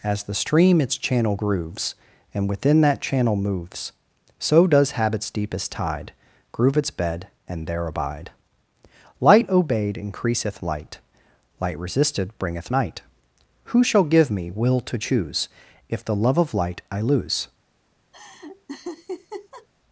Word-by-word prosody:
"As 105 0 -2
the 100 - -8
stream 165 - +4
its 130 - -1
channel 115 -5 0
grooves, 100 -5 -2 0.4
And 100 -1 -2
within 145 +10 +3
that 145 -2 +3
channel 120 -5 +1
moves; 100 -3 -4 0.5
So 165 +4 +6
does 145 -5 +4
habit's 110 -2 -1
deepest 105 -1 -4
tide - - -6 0.4
Groove 135 +5 +2
its 150 - +2
bed 85 +3 -5 0.2
and 80 -3 -8
there 85 0 -4
abide. 75 -2 -6 0.9
"Light 205 - +7
obeyed 125 - +1
increaseth 105 +1 -3
light; 75 -1 -7 0.6
Light 90 -3 -4
resisted 100 - -1
bringeth 85 +2 -6
night; 125 -9 -2 0.7
Who 245 +1 +6
shall 225 -6 +4
give 160 -2 +5
me 90 -5 -5
will 125 +6 +1
to 120 +1 -6
choose 105 - -1 0.4
If - - -6
the 110 - -2
love 120 +8 +1
of 175 -3 +2
light 90 0 -3
I 100 +1 -4
lose? 140 +6 0
110 Hz, 135 wpm, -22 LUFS, 95-140 Hz, 0.9 s, Light